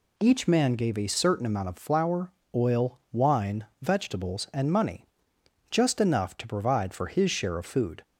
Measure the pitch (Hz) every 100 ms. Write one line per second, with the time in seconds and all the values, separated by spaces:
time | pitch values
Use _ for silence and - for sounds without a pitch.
0 | _ _ 220 254 - 165 139 117 117 107
1 | 104 - 180 185 120 104 92 90 - 151
2 | 165 175 180 _ _ 120 120 120 123 -
3 | _ 113 135 135 101 107 110 _ - 196
4 | - 101 90 95 - 139 135 175 147 87
5 | _ _ _ _ _ _ _ - 247 -
6 | 202 127 92 - 117 104 110 131 95 -
7 | 92 - 190 - 95 85 - 135 98 78
8 | _